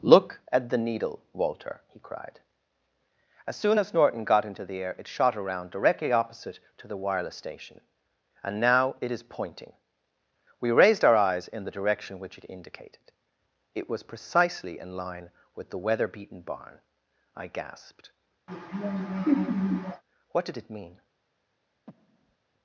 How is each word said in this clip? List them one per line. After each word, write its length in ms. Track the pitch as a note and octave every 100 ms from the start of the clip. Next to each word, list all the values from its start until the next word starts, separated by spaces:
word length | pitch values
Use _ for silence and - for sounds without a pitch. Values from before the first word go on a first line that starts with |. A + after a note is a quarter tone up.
"Look 380 | C#3+ D#3 - - -
at 180 | B2+ B2
the 100 | B2
needle, 420 | A#2 A2 F2 - _
Walter!" 500 | F#2 E2 D2+ - - _
he 120 | -
cried. 400 | - - - _ _ _ _ _ _ _ _ _ _ _
"As 100 | -
soon 240 | - G#3+ A3
as 160 | F#3+
Norton 300 | E3 D3 A#2
got 220 | G#2+ G#2+
into 200 | G#2 G2
the 140 | F#2+ F#2+
air 160 | F#2 -
it 120 | G#2
shot 260 | - B2+
around 360 | A2+ F#2+ F#2 F2+
directly 420 | G2 C3+ F3 D3
opposite 480 | A#2 A#2 A2+ G2+ - _ _
to 100 | G#2+
the 80 |
wireless 400 | G2+ G2 F#2+ E2+
station, 480 | - D#2 D2+ - - _ _ _ _ _ _
and 180 | F#2+ G#2
now 360 | A#2 B2+ C3 -
it 100 | B2
is 120 | A#2
pointing" 500 | - - F#2 E2 - _ _ _ _ _ _ _ _ _
We 100 | A#2+
raised 320 | A#2+ G3 G#3
our 120 | C#3 A2+
eyes 300 | G2 F#2 -
in 180 | A2
the 60 | F#2+
direction 480 | G2 G2+ G#2 - F#2+
which 180 | F#2 -
it 80 | -
indicated. 640 | F#2 E2 - - _ _ _ _ _ _ _ _
It 160 | A2 -
was 140 | A2
precisely 760 | - A2 - E3+ F3 - F#2 E2
in 160 | F2+
line 360 | F#2 F#2 F2 F2 _ _
with 160 | - F#2
the 80 | F#2+
weather 280 | G2+ A2+ A2
beaten 360 | G#2 G2+ F#2
barn. 380 | F2 D2 - - _ _ _ _ _
I 120 | - F2
gasped. 640 | - D2+ - - _ - _ _ _ - F3+ - G3 G3+ G3 F#3+ F#3+ D#4 C#4 - G3 F#3+ F#3 F#3 - _ _ _
What 120 | E3+
did 140 | F3 C3+
it 100 | -
mean? 320 | G#2+ F2 F2+ _ _ _ _ _ _ _ _ - - _ _ _ _ _ _